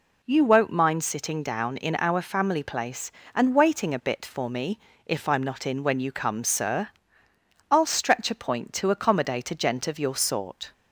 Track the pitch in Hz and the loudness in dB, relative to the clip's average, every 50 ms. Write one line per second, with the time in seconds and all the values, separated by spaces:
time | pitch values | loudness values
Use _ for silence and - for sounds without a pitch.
0 | _ _ _ _ _ - 262 311 294 226 220 226 220 - - 170 165 160 160 165 | _ _ _ _ _ 2 4 4 6 8 8 6 6 4 2 2 4 4 4 0
1 | 156 - - 143 - - 160 156 143 139 117 110 117 120 135 - - 160 - - | -2 -4 -6 -6 -6 -4 -4 -4 -4 -4 -2 -2 -2 -2 -4 -4 -4 -4 -2 0
2 | 160 170 175 180 175 - - 196 196 196 180 151 139 - - 123 117 120 127 - | 0 0 0 -2 -4 -2 -2 -2 0 0 -2 -2 -4 -4 -6 -6 -6 -6 -8 -10
3 | - - _ - - - _ - 254 254 254 285 302 330 311 - - 165 139 127 | -12 -12 _ -18 -20 -6 _ 2 2 4 6 6 4 4 4 0 -2 -2 -2 -2
4 | _ 131 113 _ - - - 147 127 117 123 123 127 165 214 _ _ _ _ _ | _ -4 -4 _ -8 -10 -6 -6 -4 -4 -4 -4 -4 -4 -6 _ _ _ _ _
5 | _ - 165 147 - 151 147 131 135 135 131 - - 139 131 135 143 147 135 131 | _ -6 -6 -4 0 0 0 0 0 -4 -6 -6 -6 -6 -4 -2 0 0 0 0
6 | 127 135 - - - 117 107 110 120 - - - 110 104 120 160 214 - _ _ | -2 -4 -6 -2 -2 -2 -2 -2 -2 -2 -2 0 0 0 0 -2 -4 -6 _ _
7 | _ _ _ _ _ _ _ _ _ _ _ _ _ _ 285 311 320 - - - | _ _ _ _ _ _ _ _ _ _ _ _ _ _ 4 4 4 2 -2 -2
8 | - - 240 - - - 226 _ - - 123 120 113 - - - - 190 202 - | 2 2 2 2 2 -6 -6 _ -4 -4 -4 -4 -6 -8 -6 -2 0 0 0 2
9 | - 233 208 175 139 - 127 123 - - 175 - - 135 117 127 - 165 151 156 | 4 2 4 4 2 -2 -4 -4 -6 -8 -6 -2 0 -2 0 -2 -4 -6 -4 -2
10 | 147 131 135 - - - 139 107 95 90 - _ - - _ _ _ _ | -4 -4 -2 -2 -2 -2 -2 -4 -4 -8 -12 _ -16 -18 _ _ _ _